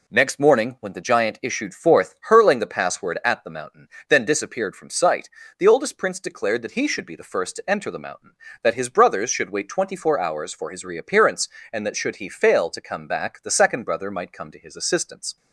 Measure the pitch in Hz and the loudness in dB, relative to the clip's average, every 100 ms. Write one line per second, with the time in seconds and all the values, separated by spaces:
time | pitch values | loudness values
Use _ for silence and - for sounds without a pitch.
0 | _ 107 135 - 143 127 113 127 104 92 | _ 0 0 2 4 4 0 -8 -12 -10
1 | 87 120 110 107 127 - 101 - 165 131 | 0 2 0 -4 -8 -6 -10 -2 4 4
2 | 92 _ - 220 202 127 107 - 92 - | 4 _ 4 6 6 4 -2 -2 -2 -2
3 | 90 82 120 113 - 78 76 _ 71 - | -6 -2 -2 -2 -6 -14 -14 _ _ -20
4 | - 147 113 151 104 - 98 - 71 - | 2 2 2 -2 -4 -6 -6 -8 -10 0
5 | 175 110 - - - _ 185 247 294 - | 0 0 -6 -20 -20 _ 4 4 0 -6
6 | 190 180 - - 101 120 110 - 285 - | -8 -6 -12 -6 -2 -2 -4 -4 -4 -4
7 | - 80 - 101 92 - - 208 - 85 | -10 -18 -8 -6 -6 -8 -4 -4 -4 -10
8 | 71 - _ _ - - 117 110 127 190 | -14 -16 _ _ -20 -2 0 0 -2 6
9 | 240 104 113 - 92 101 101 - 190 185 | 6 4 -4 -4 -4 -4 -4 -4 -4 -4
10 | 160 135 87 76 78 - 78 90 90 85 | -2 0 -2 -4 -10 -10 -10 -10 -10 -12
11 | - 208 180 87 - - - 110 104 - | 0 4 4 0 -8 -10 -10 -6 -6 -4
12 | 127 - 92 - 220 147 85 - - 90 | -6 -8 -14 0 4 4 0 -6 -10 -12
13 | 78 85 92 - 104 - 190 143 92 82 | -6 -6 -6 -10 -6 2 2 2 -4 -6
14 | 98 95 87 - 78 - 80 82 - 175 | -4 -8 -10 -12 -16 -16 -20 -10 -4 -2
15 | - - - - _ | -4 -10 -14 -14 _